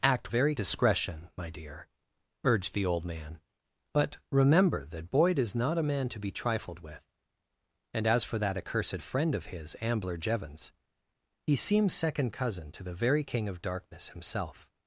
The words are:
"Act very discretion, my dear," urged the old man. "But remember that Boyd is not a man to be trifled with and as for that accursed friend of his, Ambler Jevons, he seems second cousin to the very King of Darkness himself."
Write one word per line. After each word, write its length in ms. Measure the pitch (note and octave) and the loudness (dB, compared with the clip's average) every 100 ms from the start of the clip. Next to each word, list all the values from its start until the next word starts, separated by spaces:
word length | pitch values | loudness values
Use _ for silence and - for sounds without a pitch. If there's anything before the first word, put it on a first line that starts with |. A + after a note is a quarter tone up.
"Act 280 | C3+ B2+ - | 4 2 0
very 280 | A#2 D3 | 0 2
discretion, 720 | C#3 G2+ - A#2 G2 - D#2+ E2+ - | 2 0 4 4 4 -2 -8 -12 -10
my 140 | E2+ | -8
dear," 380 | D#2+ D#2 D#2+ - _ _ _ _ _ | -8 -12 -12 -16 _ _ _ _ _
urged 300 | C3 A2 - | 0 2 0
the 100 | G#2 | -2
old 200 | F#2+ E2+ | 0 0
man. 360 | E2+ D#2+ D#2 D#2+ _ _ _ _ _ | -2 -6 -8 -12 _ _ _ _ _
"But 260 | D3 D3 - _ | 0 0 -4 _
remember 540 | C3+ C3+ E3 G3 F2 D2 | 4 6 6 6 2 -6
that 240 | E2+ E2+ | -8 0
Boyd 280 | C3+ F3 D#3+ | 2 4 2
is 160 | A2+ | 0
not 240 | A#2 B2 E3+ | 0 0 0
a 40 | |
man 260 | D3+ C#3+ B2+ | 0 0 -2
to 80 | G#2 | -4
be 120 | G2+ | -4
trifled 500 | - A#2+ A2+ - D#2+ | -2 -2 -2 -4 -12
with 240 | D#2 D#2 _ _ _ _ _ _ _ _ _ | -12 -16 _ _ _ _ _ _ _ _ _
and 140 | A#2 A2 | -2 2
as 160 | A#2+ | 2
for 140 | - A2 | 0 -2
that 180 | G2+ F#2 | 0 -2
accursed 440 | - A2+ - F2+ | -2 -2 -2 -4
friend 340 | - B2+ D#3+ A2 | -4 -2 0 -2
of 100 | - | -4
his, 300 | F2 D2+ - | -10 -8 -6
Ambler 360 | A2+ A#2 F#2 F2 | -2 -2 -2 -4
Jevons, 560 | G#2+ A2+ D#2 D#2 - _ _ _ _ _ _ _ - | -2 -2 -4 -12 -16 _ _ _ _ _ _ _ 0
he 80 | |
seems 400 | C#3 - G#3 G#3 | 4 6 4 4
second 380 | - D#3+ D3 B2 | 2 0 0 -2
cousin 400 | - B2 F#2 D#2 | 0 -2 -2 -8
to 120 | - | -10
the 120 | F2+ | -8
very 280 | F2 A#2 D3+ | 0 2 2
King 260 | D3 A#2+ G#2 | 2 -2 -2
of 120 | F#2 | -2
Darkness 480 | F#2+ F#2 _ E2+ - | -4 -4 _ -10 -10
himself." 600 | F2 - G#2+ E2+ - - _ | -4 -2 -2 -4 -8 -20 _